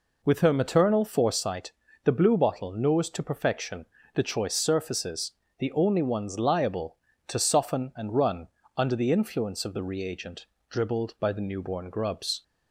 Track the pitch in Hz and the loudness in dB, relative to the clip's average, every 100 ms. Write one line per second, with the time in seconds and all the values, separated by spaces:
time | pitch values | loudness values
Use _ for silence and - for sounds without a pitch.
0 | _ _ - 143 165 139 127 165 196 214 | _ _ 0 4 4 4 2 4 6 4
1 | 214 - 113 - 104 92 - _ _ _ | 2 2 2 2 -4 -6 -10 _ _ _
2 | - 127 190 220 120 - 92 101 139 160 | 0 4 4 6 2 2 -8 0 2 2
3 | 160 - - 139 127 - - 87 80 _ | 0 -6 -6 -2 -2 -2 -8 -10 -12 _
4 | _ - 127 - 98 - - 160 - 135 | _ -2 0 -2 -2 0 2 0 0 -6
5 | 92 80 - _ _ _ 131 151 196 190 | -6 -6 -8 _ _ _ -2 2 2 2
6 | 135 113 101 92 120 170 123 92 80 _ | 0 -2 -2 -2 0 2 0 -2 -8 _
7 | _ _ - 117 - 151 - 135 131 - | _ _ -6 -2 2 2 2 -4 -4 -8
8 | 107 120 131 87 82 _ _ - 131 120 | -2 2 2 0 -10 _ _ -2 0 0
9 | 120 180 208 - 107 92 - 98 92 95 | 2 2 0 -2 -2 -4 -6 -4 -4 -4
10 | 92 90 92 85 - _ _ 123 113 117 | -6 -8 -10 -14 -20 _ _ -4 -2 -2
11 | 113 - 104 104 98 98 92 90 90 107 | -4 -2 -2 -2 -4 -4 -4 -6 -6 -4
12 | 107 90 - - _ _ _ | -4 -4 -6 -6 _ _ _